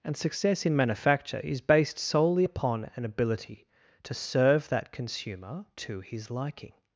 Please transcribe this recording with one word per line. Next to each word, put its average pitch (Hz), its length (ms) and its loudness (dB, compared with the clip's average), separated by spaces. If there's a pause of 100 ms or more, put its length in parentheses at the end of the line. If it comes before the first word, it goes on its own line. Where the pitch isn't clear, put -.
And 151 140 -4
success - 480 0
in 160 100 2
manufacture 135 640 2
is 147 220 -4
based 151 380 4
solely 175 460 4
upon 117 520 -2
an 123 100 -6
ability 113 600 -4 (360)
to - 100 -8
serve 139 560 2
that - 240 -4
consumer 113 720 -10 (120)
to 98 240 -10
his 110 280 -10
liking. 123 440 -8 (220)